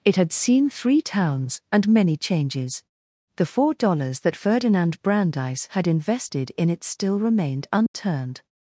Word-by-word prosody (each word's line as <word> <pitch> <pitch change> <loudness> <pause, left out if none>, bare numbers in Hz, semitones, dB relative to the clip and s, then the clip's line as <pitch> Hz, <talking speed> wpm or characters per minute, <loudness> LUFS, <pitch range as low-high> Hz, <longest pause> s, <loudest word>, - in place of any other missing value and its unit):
It 200 -2 +4
had 180 -3 +2
seen 260 +9 +4
three 270 +3 +2
towns, 150 - -2
and 210 0 +3
many 205 -8 +5
changes. 140 -6 -3 0.5
The 180 - +1
four 280 - +1
dollars 150 - -1
that 170 -2 0
Ferdinand 200 -5 +1
Brandeis 155 -11 -1
had 185 -2 -1
invested 160 - -2
in 170 - +2
it 170 0 -3
still 200 0 -2
remained 185 -12 0
unturned. 175 - -2
180 Hz, 145 wpm, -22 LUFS, 145-215 Hz, 0.5 s, many